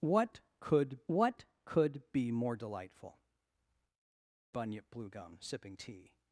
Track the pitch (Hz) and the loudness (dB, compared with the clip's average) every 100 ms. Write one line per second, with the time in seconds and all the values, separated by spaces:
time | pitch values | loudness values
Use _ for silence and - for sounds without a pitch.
0 | 156 202 233 - _ _ - 151 139 131 | 6 4 4 -6 _ _ 2 4 4 -4
1 | - 170 233 - - _ - 170 151 139 | -2 2 2 0 -20 _ 0 2 2 0
2 | _ 139 120 117 120 117 113 101 92 - | _ 0 2 0 0 -2 -6 -8 -10 -14
3 | 92 - _ _ _ _ _ _ _ _ | -18 -18 _ _ _ _ _ _ _ _
4 | _ _ _ _ _ 123 110 107 _ 120 | _ _ _ _ _ -6 -4 -6 _ -12
5 | 104 104 87 85 - - 101 98 - 98 | -12 -12 -16 -16 -10 -10 -10 -16 -16 -16
6 | 90 _ _ | -20 _ _